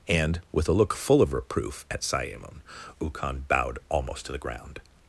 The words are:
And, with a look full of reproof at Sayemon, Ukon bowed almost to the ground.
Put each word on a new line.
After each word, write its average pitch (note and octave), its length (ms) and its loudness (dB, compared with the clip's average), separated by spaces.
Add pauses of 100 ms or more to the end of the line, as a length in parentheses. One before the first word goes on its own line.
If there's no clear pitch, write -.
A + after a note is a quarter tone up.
And, E2 340 2 (100)
with - 160 2
a E2 60 4
look G#2 200 4
full C#3 280 6
of C#2+ 140 6
reproof - 560 -4
at - 120 -4
Sayemon, - 600 -6 (400)
Ukon C#2 460 -4
bowed B1 320 0 (100)
almost C#2+ 360 -2
to C2+ 60 -8
the C2 60 -6
ground. - 420 -10 (280)